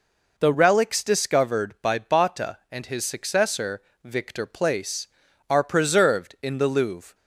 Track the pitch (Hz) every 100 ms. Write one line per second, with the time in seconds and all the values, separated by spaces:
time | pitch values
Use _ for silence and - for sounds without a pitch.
0 | _ _ _ _ 151 143 170 208 226 -
1 | - 202 - 139 123 117 104 _ 113 113
2 | 107 160 180 - 110 - _ 123 123 127
3 | - 127 - 190 214 - 104 98 _ _
4 | 123 120 - - 107 - 170 110 95 -
5 | - _ _ _ _ 143 143 165 151 185
6 | 175 104 87 - 135 135 139 135 120 87
7 | - _